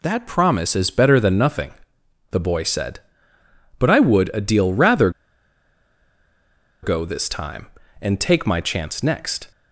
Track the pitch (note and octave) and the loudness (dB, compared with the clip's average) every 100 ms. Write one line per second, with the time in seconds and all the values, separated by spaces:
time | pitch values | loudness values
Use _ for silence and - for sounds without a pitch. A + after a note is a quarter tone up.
0 | D#3+ A#3 - - F3+ G#2 E2 G2 F#2 - | -4 -6 -6 0 0 0 -2 -2 -2 2
1 | C3 C3+ G#2+ F#2+ C#3+ - C#2 - _ _ | 4 4 4 2 0 -2 -12 -14 _ _
2 | _ _ _ F#2 F2 E2+ D#2+ - B1+ - | _ _ _ -4 -2 -4 -4 -6 -8 -12
3 | _ _ _ _ _ _ _ _ B2+ C4 | _ _ _ _ _ _ _ _ 4 4
4 | G3 G2+ F#2 A2 G2+ G#2+ F#2 G2 F#3+ A#3 | 6 4 2 -4 0 2 2 2 2 4
5 | G2 - _ _ _ _ _ _ _ _ | 2 0 _ _ _ _ _ _ _ _
6 | _ _ _ _ _ _ _ _ - E2 | _ _ _ _ _ _ _ _ -6 -4
7 | E2+ D2 - - D2 A#1+ - - _ - | -4 -8 -8 -8 -10 -14 -20 -20 _ -8
8 | G#2 G2 - F3 - E2+ - F#2+ D#2 - | -4 -2 0 0 2 -2 -4 -8 -8 -6
9 | C#3+ D#3 - - - _ _ | -4 -4 -8 -12 -14 _ _